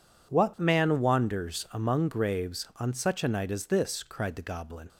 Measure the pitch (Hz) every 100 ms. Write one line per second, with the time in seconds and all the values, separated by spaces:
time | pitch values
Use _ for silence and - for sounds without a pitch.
0 | _ _ _ 143 214 - 170 165 160 151
1 | 123 127 113 98 85 82 - 113 113 135
2 | 160 117 104 95 90 90 - - 120 127
3 | 185 185 135 107 98 101 - 190 - -
4 | - - 101 82 87 87 80 82 82